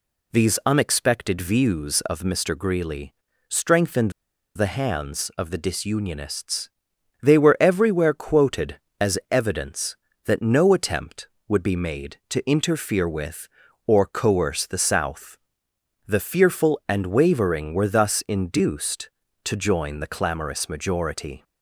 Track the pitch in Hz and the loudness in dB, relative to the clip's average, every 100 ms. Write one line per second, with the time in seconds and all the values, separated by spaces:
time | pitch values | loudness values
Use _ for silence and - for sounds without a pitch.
0 | _ _ _ 117 110 - 127 143 - - | _ _ _ 2 2 2 0 0 0 0
1 | - 120 - 87 87 113 131 82 73 - | 0 0 -2 -4 0 2 2 0 -2 -6
2 | - 85 92 87 - 80 98 90 82 71 | -4 -4 -2 -2 -4 -4 -2 -2 -4 -8
3 | 69 _ _ _ _ - - 170 170 127 | -10 _ _ _ _ -6 2 2 2 0
4 | 110 - _ _ _ - 98 123 135 78 | -2 -4 _ _ _ -4 -2 -2 -4 -4
5 | 71 71 - - 82 90 92 85 104 107 | -6 -8 -8 -8 -6 -4 -6 -6 -6 -4
6 | 101 73 71 - - - - _ _ _ | -4 -8 -10 -12 -8 -10 -10 _ _ _
7 | _ _ 127 151 147 - 170 180 226 175 | _ _ 4 8 6 6 4 4 2 4
8 | 160 139 - 151 139 - 73 - _ _ | 0 0 0 2 4 0 -8 -8 _ _
9 | 101 92 _ 127 110 82 67 - - - | -2 -2 _ 0 0 -4 -8 -8 -10 -10
10 | _ _ - 107 113 127 190 185 - 73 | _ _ -2 0 2 4 6 4 0 -6
11 | 69 - - _ _ 101 95 90 85 71 | -6 -18 -20 _ _ 0 0 -2 -2 -6
12 | 69 - _ 131 - 151 170 156 - 101 | -10 -16 _ -4 0 0 0 -4 -2 0
13 | 85 78 76 - - _ _ _ - 104 | 0 -2 -6 -10 -18 _ _ _ 2 4
14 | 98 - 113 95 76 73 - 92 - 95 | 4 0 2 2 0 -2 -8 -4 0 0
15 | 71 - - - _ _ _ _ _ _ | -2 -10 -20 -20 _ _ _ _ _ _
16 | - 101 - 175 180 - 160 151 - 101 | -2 -2 0 2 2 4 0 0 -2 -2
17 | 90 104 170 143 95 80 76 85 101 110 | 0 2 4 4 2 0 -2 -2 2 2
18 | 104 - - 101 90 - 190 73 - - | 2 -2 -4 -4 -2 0 0 -2 -8 -8
19 | - _ _ _ - 107 95 87 73 73 | -12 _ _ _ -8 -4 0 0 0 -6
20 | 76 - 92 80 76 69 - 78 98 87 | -8 -4 -4 -2 -6 -6 -8 -6 -4 -2
21 | 80 73 78 67 _ _ | -2 -6 -10 -14 _ _